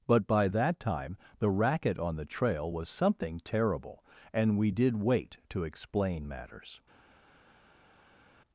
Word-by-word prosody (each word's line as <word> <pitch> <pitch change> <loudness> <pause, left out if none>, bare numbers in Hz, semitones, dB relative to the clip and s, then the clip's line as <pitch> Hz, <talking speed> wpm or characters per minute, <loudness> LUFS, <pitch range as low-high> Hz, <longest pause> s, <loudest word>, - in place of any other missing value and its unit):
"But 120 -5 +5
by 105 -2 +5
that 115 - +1
time 80 +4 -4 0.2
the 105 -3 +2
racket 115 - +2
on 85 -1 -2
the 75 -1 -7
trail 85 +3 -1
was 80 -1 -6
something 175 - 0
terrible, 110 - -2 0.3
and 110 -2 +3
we 105 0 +3
did 115 +1 +2
wait 120 +2 +1
to - - -3
explain 90 -7 -3
matters. 70 -3 -13
105 Hz, 135 wpm, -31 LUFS, 85-115 Hz, 0.3 s, But